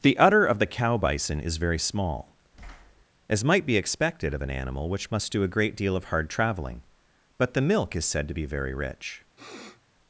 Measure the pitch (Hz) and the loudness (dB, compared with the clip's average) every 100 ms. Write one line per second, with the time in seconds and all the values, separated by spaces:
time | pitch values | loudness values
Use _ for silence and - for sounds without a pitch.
0 | 139 - 175 214 196 104 104 - 117 120 | 6 8 8 8 4 2 0 2 0 2
1 | 73 71 - 76 78 80 85 80 - 104 | 2 0 -2 -2 -2 0 0 0 -2 -2
2 | 92 65 - _ _ - - - - _ | -4 -6 -10 _ _ -18 -18 -18 -20 _
3 | _ _ - 107 123 190 151 107 - - | _ _ -2 0 4 2 4 0 0 -4
4 | 160 - 73 69 69 65 65 67 80 98 | -4 -2 -4 -4 -4 -4 -4 -4 -4 -6
5 | - 107 - 107 95 107 107 - 98 92 | -4 -4 -2 0 0 0 -2 0 -2 -2
6 | - 82 78 - 113 95 67 60 - _ | -2 -2 -2 -2 -2 -2 -6 -10 -18 _
7 | _ _ _ - 123 - 143 208 98 85 | _ _ _ -2 0 2 2 2 0 -4
8 | - 76 73 73 73 71 67 65 69 - | -2 -2 -4 -4 -4 -4 -4 -4 -6 -8
9 | - - _ _ - - - - _ _ | -14 -14 _ _ -18 -18 -18 -20 _ _